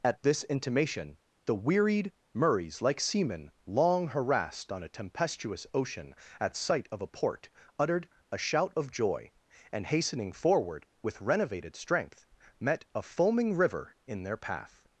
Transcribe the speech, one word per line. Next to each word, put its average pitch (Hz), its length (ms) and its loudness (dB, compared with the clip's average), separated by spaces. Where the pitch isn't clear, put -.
At 123 200 2
this 147 220 4
intimation, 127 720 -2
the 120 80 2
wearied 196 580 2
Murrays 107 480 2
like 127 180 2
seamen 98 520 -2
long 170 400 4
harassed 127 640 0
on 95 120 -6
a 80 60 -12
tempestuous - 840 -6
ocean 85 420 -4
at 98 160 -2
sight 160 360 -2
of 101 100 -8
a 98 60 -6
port - 420 -4
uttered 170 320 0
a 101 60 -4
shout 160 380 0
of 139 160 -2
joy; 92 400 0
and 101 140 -4
hastening 143 480 -2
forward 101 540 0
with - 180 -4
renovated 104 540 -2
strength, - 500 -4
met 139 260 -2
a 107 60 -2
foaming 220 540 2
river 143 400 2
in 98 160 -6
their 101 140 -4
path. - 500 -8